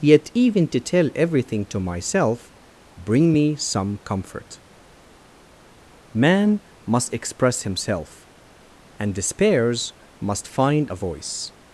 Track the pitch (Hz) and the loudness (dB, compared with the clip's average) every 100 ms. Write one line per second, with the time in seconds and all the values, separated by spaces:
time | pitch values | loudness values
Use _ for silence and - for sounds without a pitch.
0 | 147 151 - 233 247 202 156 127 - 180 | 8 6 4 2 2 4 2 0 0 0
1 | 147 - 170 151 - 107 101 104 92 87 | 2 0 0 0 -2 -4 -4 -4 -4 -4
2 | - 190 127 120 - - - - - - | -2 0 0 -2 -8 -20 -20 -20 -20 -14
3 | 90 120 165 156 151 151 - 104 98 101 | -2 2 4 4 2 -2 -4 -2 -2 -6
4 | - 98 - - - - - - - - | -6 -6 -6 -14 -16 -20 -20 -20 -20 -20
5 | - - - - - - - - - - | -20 -20 -20 -20 -20 -20 -20 -20 -20 -20
6 | - 110 143 190 208 208 - - - 117 | -8 2 4 4 2 0 -4 -14 -2 -2
7 | - 117 - - 127 - - 92 - 92 | -2 -6 -8 0 0 0 -6 -6 -4 -4
8 | - - - - - - - - - - | -6 -18 -20 -20 -20 -20 -20 -20 -20 -6
9 | 104 98 - - 208 160 117 120 - - | -4 -4 -6 0 2 4 2 -2 -6 -12
10 | - - 101 101 - - 135 151 147 92 | -20 -8 -6 -6 -6 0 2 2 -2 -4
11 | 95 76 - - - - - | -8 -8 -10 -10 -12 -16 -20